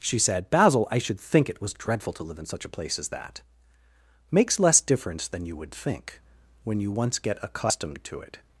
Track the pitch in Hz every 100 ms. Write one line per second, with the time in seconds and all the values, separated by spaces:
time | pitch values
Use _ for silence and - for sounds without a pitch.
0 | - 117 - 92 92 160 202 131 107 120
1 | - 101 - 160 143 - 104 - - 113
2 | - - 80 80 78 - - - 76 -
3 | 73 - - - _ _ _ _ _ _
4 | _ _ _ 185 240 - 175 160 - 131
5 | - 80 - 90 85 78 73 - 143 82
6 | - - _ _ _ _ 113 107 101 104
7 | 123 - 110 104 - - 110 - 78 71
8 | - 73 - - _ _